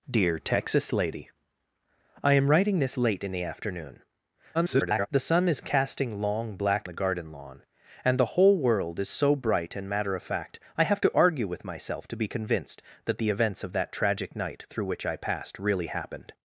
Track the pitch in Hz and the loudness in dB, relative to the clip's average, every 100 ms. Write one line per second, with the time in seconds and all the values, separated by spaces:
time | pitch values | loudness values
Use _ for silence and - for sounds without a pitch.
0 | - 120 87 82 - - - 147 - 110 | 0 2 2 0 0 0 2 0 2 0
1 | 87 76 - _ _ _ _ _ _ _ | 0 -4 -14 _ _ _ _ _ _ _
2 | _ - 143 139 139 156 202 190 131 - | _ -2 2 4 6 4 4 2 0 2
3 | 120 95 98 92 87 - 107 87 76 57 | 2 0 -2 -4 -4 -4 -6 -6 -8 -14
4 | _ _ _ _ _ 160 170 131 90 107 | _ _ _ _ _ -2 2 2 2 0
5 | 101 143 - 170 185 147 - 143 135 - | 2 0 2 2 2 0 0 0 0 -2
6 | 127 101 104 107 117 95 101 101 92 85 | -4 -2 -2 -2 -4 0 2 2 -2 -2
7 | 95 90 80 76 69 65 _ _ _ - | 0 0 -6 -12 -14 -16 _ _ _ -4
8 | 131 127 120 - 196 190 127 107 85 85 | 0 2 2 6 6 6 2 2 0 -4
9 | 98 - 143 143 120 95 85 101 98 101 | -4 2 2 2 2 2 0 -8 -4 -2
10 | 101 92 - 95 80 - - - 156 202 | -2 -4 -2 -6 -6 -16 -10 -2 0 2
11 | 180 151 175 156 98 87 95 82 - 78 | 2 4 2 2 -4 -4 -6 -8 -6 -8
12 | - 110 107 113 110 107 73 - - - | -6 -6 -4 -4 0 -2 -2 -12 -14 -8
13 | - 110 107 101 113 98 95 98 - - | -6 -2 0 2 0 0 -4 -4 -4 -2
14 | 104 101 98 107 90 - - - 95 90 | 0 0 -4 -6 -6 -8 -10 -4 -4 -2
15 | 90 82 - 85 - - 101 95 82 87 | -4 -4 -4 -6 -6 -4 0 0 -2 -6
16 | - 73 - - _ | -6 -12 -14 -20 _